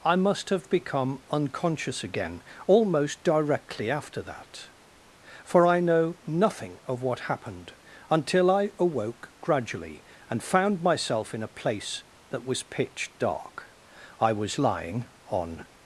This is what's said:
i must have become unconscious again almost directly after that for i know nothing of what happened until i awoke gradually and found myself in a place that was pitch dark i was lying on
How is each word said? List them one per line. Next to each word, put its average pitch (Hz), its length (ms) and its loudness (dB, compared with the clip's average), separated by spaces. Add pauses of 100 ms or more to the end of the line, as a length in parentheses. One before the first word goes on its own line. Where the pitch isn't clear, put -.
i 170 120 4
must 185 340 2
have 190 180 -2
become 139 600 0
unconscious 147 720 -2
again 90 400 -6 (220)
almost 185 580 4
directly 147 680 0
after - 320 -6
that - 480 -16 (760)
for 175 220 8
i 175 120 6
know 165 460 2
nothing 156 640 -2
of 127 160 -4
what 127 280 -4
happened 90 440 -8 (340)
until 180 400 4
i 202 300 2
awoke 127 640 -2
gradually 101 600 -2 (240)
and 117 140 -4
found 190 400 2
myself 135 540 0
in 110 80 -6
a - 140 -12
place - 460 -4 (260)
that 131 140 -6
was 127 200 -4
pitch - 560 -6
dark - 560 -4 (440)
i 113 140 4
was 104 240 -2
lying 101 480 -2 (220)
on 85 400 -6 (180)